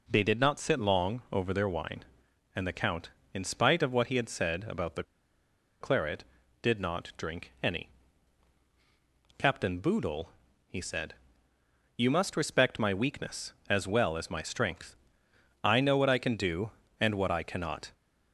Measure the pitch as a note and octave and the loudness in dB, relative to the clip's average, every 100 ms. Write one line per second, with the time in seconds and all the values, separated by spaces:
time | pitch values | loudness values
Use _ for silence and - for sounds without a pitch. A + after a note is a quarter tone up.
0 | - A2 G2+ A2 C#3 C#3+ - D3 G#2 F#2+ | 2 2 4 4 2 2 -2 0 2 2
1 | F2+ B2 - G2 F#2 F#2+ G#2 E2 - - | 2 -4 -4 -4 -2 0 0 -2 -6 -10
2 | - _ _ _ _ - F#2 - G#2+ E2+ | -14 _ _ _ _ -6 -6 -2 -2 -2
3 | - _ _ G2 F#2+ - A#2+ E3+ C#3 B2 | -8 _ _ -8 -6 2 4 4 2 0
4 | A#2 B2+ A#2 - F2 E2+ A2 F2+ E2+ - | 0 -2 -4 -4 -2 -2 -6 -4 -4 -4
5 | - _ _ _ _ _ _ _ - B2+ | -10 _ _ _ _ _ _ _ -2 -2
6 | D#2 F2 - _ _ _ A#2+ G#2+ F#2 E2+ | 0 -6 -12 _ _ _ 0 0 -2 -4
7 | - - E2+ E2 - _ A2+ E2 D#2+ _ | -8 -8 -8 -8 -14 _ -4 -4 -10 _
8 | _ _ _ _ _ _ _ _ _ _ | _ _ _ _ _ _ _ _ _ _
9 | _ _ _ - C#3+ - G2+ F2+ C#3+ G#3+ | _ _ _ 0 0 0 -2 -2 -2 -2
10 | F#2 D2+ D#2+ - _ _ _ F#2+ - E2+ | -2 -4 -8 -16 _ _ _ -10 -6 -6
11 | D#2 - _ _ _ _ _ _ _ - | -8 -12 _ _ _ _ _ _ _ 0
12 | A#2+ D#3 F#3+ - D3+ - B2+ - G#2+ F#2+ | 2 4 2 -2 0 4 4 4 0 2
13 | C3 - - - - _ _ G2+ F#2+ A2 | -2 -2 -10 -8 -12 _ _ 0 2 2
14 | G2 D#2+ - E2 - - G#2 - - - | 2 -2 -4 -6 -6 -2 -2 -2 -14 -20
15 | _ _ _ _ _ _ G#2 A#2 C#3 C#3 | _ _ _ _ _ _ 4 4 6 4
16 | C3+ B2+ C3+ A2 F#2 E2 A2 - _ _ | 4 4 0 0 0 -2 -4 -10 _ _
17 | A2 G2+ F#2+ E2+ - F#2+ E2 D2 - _ | 0 2 0 0 -2 -6 -4 -6 -10 _
18 | _ _ _ | _ _ _